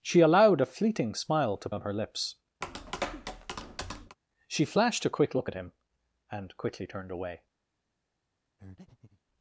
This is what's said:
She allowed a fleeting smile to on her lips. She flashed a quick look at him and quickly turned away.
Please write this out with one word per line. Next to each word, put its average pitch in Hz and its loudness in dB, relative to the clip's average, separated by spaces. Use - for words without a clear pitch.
She - 6
allowed 170 8
a 127 4
fleeting 180 -2
smile 135 0
to - -8
on 104 -4
her 101 -4
lips. - -6
She - 0
flashed 214 2
a - -2
quick - 2
look - -2
at - -6
him 92 -10
and 98 -10
quickly - -6
turned 92 -10
away. 87 -8